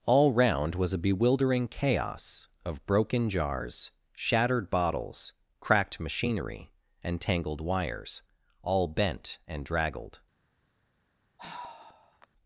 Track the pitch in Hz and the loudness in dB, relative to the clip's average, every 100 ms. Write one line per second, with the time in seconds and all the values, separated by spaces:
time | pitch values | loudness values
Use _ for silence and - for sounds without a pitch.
0 | - 131 147 117 123 71 78 85 90 90 | 2 4 4 4 4 4 0 0 0 2
1 | 95 98 120 131 131 127 120 - 143 117 | 2 4 4 4 2 0 -2 -2 0 0
2 | 107 104 - - - _ 87 73 - 101 | -2 -4 -4 -6 -10 _ -8 -6 2 2
3 | 110 123 113 92 73 67 60 - - _ | 2 0 0 0 0 -2 -2 -4 -4 _
4 | _ - - 113 123 127 92 90 87 71 | _ -8 0 2 2 0 0 2 2 0
5 | 52 - - _ _ _ - 107 98 - | -4 -6 -6 _ _ _ 2 4 4 -4
6 | 80 - 120 107 58 53 - _ _ _ | -4 -2 -2 -2 -4 -8 -14 _ _ _
7 | 87 87 - 87 78 76 80 92 78 55 | -4 -2 0 0 0 -4 -2 -2 -2 -6
8 | 53 - _ _ _ _ - 95 85 78 | -6 -8 _ _ _ _ 0 0 2 2
9 | 101 62 - - - 78 69 82 78 60 | 0 0 -8 -12 -8 -8 -2 -2 -2 -4
10 | 53 - _ _ _ _ _ _ _ _ | -12 -16 _ _ _ _ _ _ _ _
11 | _ _ _ _ - - - - - - | _ _ _ _ -16 -14 -14 -18 -20 -20
12 | _ _ - _ | _ _ -20 _